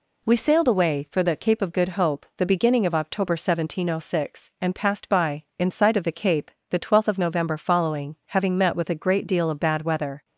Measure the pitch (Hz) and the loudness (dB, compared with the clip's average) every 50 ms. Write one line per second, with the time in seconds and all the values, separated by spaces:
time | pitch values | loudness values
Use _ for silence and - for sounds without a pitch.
0 | _ _ _ _ _ - 240 226 - - 302 330 320 269 208 185 180 165 147 143 | _ _ _ _ _ 0 0 2 4 2 4 4 4 2 2 2 2 2 0 -2
1 | 147 _ - 185 175 175 156 - - 220 220 - 196 170 - 185 180 185 175 202 | -4 _ -2 0 0 0 -2 0 2 0 2 2 0 -2 0 0 0 0 0 0
2 | 185 160 147 - - _ _ _ - 180 196 175 - 240 254 240 208 175 160 156 | 0 0 0 -4 -8 _ _ _ 0 0 2 2 4 2 2 2 2 2 0 -2
3 | 156 _ - - 196 180 170 160 - - 170 165 160 160 - - 180 175 165 160 | -4 _ -4 -6 -2 -2 -2 -2 0 -2 -2 -2 -2 -4 -4 -4 -2 -2 -2 -4
4 | - - - 160 147 - - - - - _ _ 190 180 185 - - 202 202 - | -6 -4 -2 -2 -4 -4 -8 -16 -20 -20 _ _ -4 -4 -4 0 -2 -2 -2 -2
5 | - _ 202 185 170 151 143 151 _ _ _ - 175 185 - - 208 214 220 208 | -2 _ 0 2 2 0 -4 -8 _ _ _ -2 -2 -2 2 2 2 2 2 2
6 | 165 170 - - - 202 165 147 - - _ _ _ _ - 170 - - 214 214 | -2 -2 -6 -2 0 0 0 0 -2 -6 _ _ _ _ -6 -6 0 2 2 2
7 | 214 - 196 190 180 170 160 175 165 160 160 151 - - 175 175 165 160 151 147 | 4 2 0 0 -2 0 0 -2 -2 -2 -4 -4 0 0 0 2 2 0 -2 -4
8 | 143 143 156 _ _ _ - 196 190 185 180 185 190 180 - 170 165 - 165 156 | -6 -10 -12 _ _ _ -2 0 0 2 2 2 2 2 2 -2 -2 -2 -4 -2
9 | - 185 190 202 - 170 185 175 170 160 151 147 175 160 156 156 151 160 160 156 | 0 0 0 0 0 0 0 0 0 0 0 0 0 0 0 0 -2 -2 -2 -2
10 | 151 139 139 147 _ _ _ | -4 -6 -6 -10 _ _ _